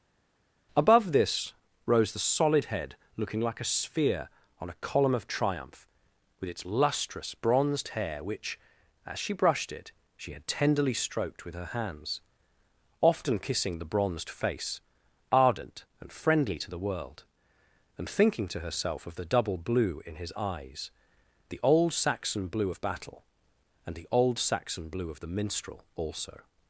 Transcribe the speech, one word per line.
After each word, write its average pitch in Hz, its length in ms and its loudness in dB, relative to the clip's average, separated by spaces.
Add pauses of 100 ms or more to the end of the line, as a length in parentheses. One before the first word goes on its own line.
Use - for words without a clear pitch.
(760)
Above 185 340 8
this 123 420 2 (320)
rose 117 280 4
the - 80 -8
solid 151 460 4
head 78 280 -6 (220)
looking 107 240 -2
like 113 200 -2
a - 100 -2
sphere 107 600 0 (300)
on 90 100 -8
a 87 100 -14
column 139 340 2
of 117 120 -4
triumph, 87 600 -4 (520)
with 92 80 -4
its - 160 -8
lustrous 117 720 -2
bronzed 139 560 2
hair, 80 340 -4
which, - 360 -8 (480)
as - 120 -10
she - 140 -6
brushed 180 400 2
it, - 200 -12 (220)
she - 180 -12
had 78 140 -12
tenderly 143 460 2
stroked - 540 -4
with 85 80 -8
her 87 180 -8
hands; 82 480 -6 (800)
often 147 380 4
kissing 90 400 -2
the 80 100 -6
bronzed 98 400 0
face - 540 -4 (500)
ardent 120 540 4 (160)
and - 100 -14
friendly 143 460 2
to - 100 -8
the 87 160 -6
world 82 400 -6 (720)
and 90 100 -6
thinking 196 420 2
to 87 120 -6
herself 82 460 -4
of 82 80 -10
the 90 100 -8
double 107 320 2
blue 101 480 0
in 78 120 -12
his 85 200 -8
eyes, 82 540 -6 (580)
the 92 140 -10
old 160 320 6
Saxon 110 520 -2
blue 98 240 0
of 87 140 -4
battle - 420 -6 (600)
and - 100 -6
the 107 160 -14
old 123 280 4
Saxon - 500 -4
blue 87 220 -4
of - 80 -12
the 82 100 -8
minstrel, - 560 -4 (100)
also. - 460 -6 (280)